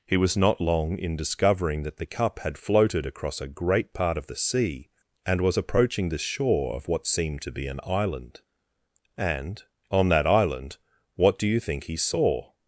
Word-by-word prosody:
He 95 - +2
was 95 0 +2
not 100 +1 +3
long 85 +1 0
in 85 -4 -4
discovering 80 -1 +1
that 75 0 -9
the - - -7
cup - - -2
had - - -6
floated 105 -6 +2
across 70 - -6
a 65 - -7
great 85 +7 -1
part 85 -2 -1
of - - -7
the - - -12
sea, 110 - 0 0.4
and 95 -1 +1
was 95 -1 +2
approaching 120 -7 +1
the 80 -2 -4
shore - - 0
of - - -11
what - - -2
seemed 75 -4 +1
to - - -7
be 70 - -7
an 65 0 -7
island. 95 -10 -4 0.8
And, 85 +11 -4 0.3
on 95 -1 +3
that 80 -3 +4
island, 65 +1 +2 0.4
what - - +4
do 105 - -1
you 110 +3 +2
think 70 - -5
he 80 - -7
saw? 80 - +1
85 Hz, 190 wpm, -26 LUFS, 75-95 Hz, 0.8 s, that